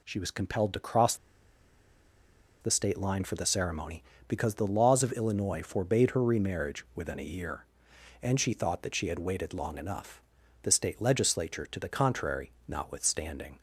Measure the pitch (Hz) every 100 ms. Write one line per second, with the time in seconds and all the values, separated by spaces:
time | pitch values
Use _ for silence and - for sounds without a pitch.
0 | - 104 90 - 95 117 107 - - -
1 | 120 - - _ _ _ _ _ _ _
2 | _ _ _ _ _ _ - - 101 95
3 | 95 98 92 82 92 101 87 78 80 82
4 | - - - 110 117 104 104 104 120 131
5 | 131 120 113 101 98 95 85 104 90 113
6 | 123 131 120 113 98 87 73 - - -
7 | - 69 69 90 85 - - _ _ -
8 | - - 120 131 - 110 92 87 - -
9 | 92 85 87 95 82 - 76 73 82 98
10 | - - _ _ _ _ - - 95 -
11 | 113 135 98 - 82 - 73 - 92 -
12 | 135 - 76 67 65 - - 73 - 71
13 | - - 76 69 65 67